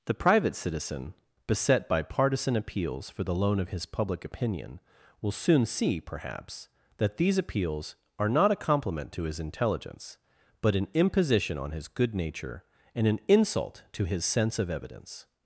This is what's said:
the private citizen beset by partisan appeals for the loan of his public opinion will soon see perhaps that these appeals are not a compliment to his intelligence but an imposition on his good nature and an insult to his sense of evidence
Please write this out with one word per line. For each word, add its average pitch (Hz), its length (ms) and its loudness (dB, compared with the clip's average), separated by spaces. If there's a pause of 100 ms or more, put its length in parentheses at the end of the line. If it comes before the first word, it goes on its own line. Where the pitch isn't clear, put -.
the 117 100 -2
private 180 400 4
citizen 76 580 -6 (320)
beset - 420 2
by 80 140 2
partisan 135 540 0
appeals 85 560 -4
for - 120 -6
the 87 120 0
loan 101 240 2
of 92 100 -2
his 90 160 -6
public 101 400 -4
opinion 78 540 -4 (420)
will 104 100 0
soon 147 320 4
see 110 380 0
perhaps - 680 -12 (280)
that 104 200 0
these 190 200 2
appeals 82 580 -2 (220)
are 104 120 2
not 165 220 4
a 202 40 2
compliment 107 560 -2
to 90 120 -6
his 80 160 -4
intelligence - 760 -4 (420)
but 107 160 2
an 98 200 2
imposition 156 640 2
on 71 120 -6
his 76 160 -8
good 120 280 0
nature 76 480 -6 (320)
and 110 100 2
an 107 220 4
insult 196 640 2
to - 140 -2
his 87 200 -2
sense 113 320 0
of 90 140 -2
evidence 64 560 -10 (180)